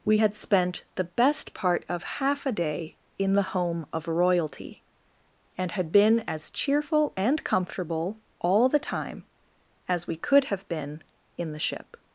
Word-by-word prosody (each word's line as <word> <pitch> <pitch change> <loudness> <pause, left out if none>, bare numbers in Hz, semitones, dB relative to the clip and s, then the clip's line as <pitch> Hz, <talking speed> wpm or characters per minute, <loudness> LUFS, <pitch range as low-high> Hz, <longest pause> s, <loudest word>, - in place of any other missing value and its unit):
We 215 - +3
had 215 -1 +2
spent 180 -4 +4
the 185 - -1
best 245 - +2
part 180 -2 0
of 175 -1 -4
half 280 +1 -2
a 265 - +1
day 165 -4 -4 0.2
in 195 0 +1
the 200 - +4
home 175 -4 -3
of 160 +1 -5
royalty, 170 -1 -1 0.7
and 185 -1 -3
had 180 -5 -3
been 215 +4 +5
as 155 0 +3
cheerful 295 +1 0
and 250 +11 +1
comfortable 180 +1 -2 0.2
all 205 +8 +4
the 295 - +3
time 295 - -5 0.6
as 175 -1 0
we 165 - -4
could 275 - +3
have 195 -5 -5
been 155 -2 -6 0.4
in 165 -3 -4
the 150 - -8
ship. - - -3
185 Hz, 165 wpm, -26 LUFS, 170-220 Hz, 0.7 s, been